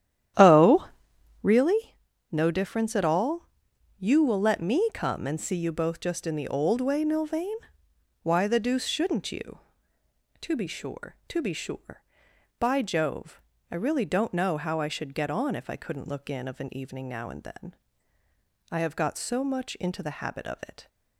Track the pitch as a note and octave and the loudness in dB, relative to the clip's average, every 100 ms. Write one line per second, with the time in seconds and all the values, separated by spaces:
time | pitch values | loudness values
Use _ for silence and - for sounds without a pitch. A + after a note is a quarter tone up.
0 | _ _ _ - F#3+ D#3 F3 E4 - - | _ _ _ 10 12 12 10 8 2 -20
1 | _ _ - - F#3+ A3+ D4 G#4+ - _ | _ _ -20 -4 4 4 4 2 -2 _
2 | _ _ _ D#3 E3 E3 G3 A3+ A3 G#3+ | _ _ _ 0 0 0 -2 -2 -2 0
3 | D#3+ E3 B3 E4+ _ _ _ _ _ _ | 2 2 0 -4 _ _ _ _ _ _
4 | F#3+ D4 C#4+ G3+ G#3+ - E3+ C#4 A4 - | 2 4 4 2 2 2 0 2 0 0
5 | C#3+ G#2+ B2 D#3 - F3+ E3 D#3+ E3 E3 | -4 -2 -4 -4 -4 -2 -2 -2 -2 -2
6 | F3 F3 E3 D3+ C#3 C#3 D#3 A#3+ B3+ C#4+ | -6 -4 -4 -4 -4 0 0 2 0 0
7 | D4+ D#4 D#4 D#4+ F#4 A4 - _ _ _ | 0 0 -2 -4 -4 -8 -10 _ _ _
8 | _ _ E3 E3+ G3+ A#3 A3+ B3+ - - | _ _ 0 0 2 0 0 -2 -2 -2
9 | F4 B3 - - - - _ _ _ _ | 0 -2 -4 -10 -10 -14 _ _ _ _
10 | _ _ _ _ - C#4+ E3+ - C#3 - | _ _ _ _ -6 -4 -4 -8 -10 -10
11 | - - _ E4+ B3 D#3 - C#3 - - | -14 -18 _ -4 -4 -6 -8 -10 -12 -20
12 | _ _ _ _ _ _ A#3+ C#4 G#3+ E3 | _ _ _ _ _ _ 0 0 0 0
13 | D3+ - - - _ _ _ E3+ A#3+ D#4 | 0 -4 -12 -20 _ _ _ -4 -2 0
14 | E3+ F3+ A3+ F3 F#3+ D3+ D#3+ D#3+ D3+ - | 0 0 0 0 -2 -2 -4 -4 -4 -6
15 | C#3 C#3 D3 D#3+ C#4+ C#3+ - - - - | -8 -6 -4 -2 -2 -4 -6 -10 -8 -8
16 | - C#3 - C3+ C3 B2+ C3+ C3+ C3 C3 | -6 -8 -6 -8 -8 -8 -10 -10 -10 -10
17 | C3 A#2+ A2+ C#2+ - - F3+ _ _ _ | -8 -8 -8 -10 -12 -14 -16 _ _ _
18 | _ _ _ _ _ _ _ E3 D#3+ - | _ _ _ _ _ _ _ -4 -4 -2
19 | D#3 - - A#3+ C4+ C4 - - F3+ F#3 | -4 -4 -6 -4 -2 -4 -6 -6 -6 -4
20 | D#3+ - C3+ - - - - - - _ | -8 -6 -8 -8 -10 -10 -12 -18 -20 _
21 | _ | _